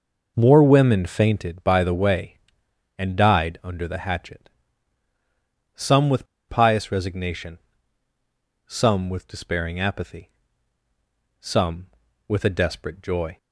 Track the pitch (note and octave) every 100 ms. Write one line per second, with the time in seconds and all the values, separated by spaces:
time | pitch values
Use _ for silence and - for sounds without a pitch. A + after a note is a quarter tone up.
0 | _ _ _ - A#2+ D3 C#3+ C#3 C3 G2+
1 | F2+ - A2 G#2 F2 F2 - F#2 F2+ F2+
2 | G2+ F2 - _ _ _ _ _ _ -
3 | F#2+ F#2 G#2 F#2 E2 F2+ F#2 E2+ E2+ F2+
4 | G2 F2 - - _ _ _ _ _ _
5 | _ _ _ _ _ _ _ - - C#3
6 | D3 C3 - _ _ - A#2 G#2+ - G2
7 | F#2 F2+ F2+ E2+ E2+ E2 _ _ _ _
8 | _ _ _ _ _ _ _ - A#2 G2
9 | F#2 F2+ _ - - F2 E2 F2 G2 -
10 | - F2+ - _ _ _ _ _ _ _
11 | _ _ _ _ - A2+ F2 E2+ F#2 _
12 | _ _ _ G#2 G#2 F2+ F2 - D#2 D#2
13 | - F2 D#2+ - _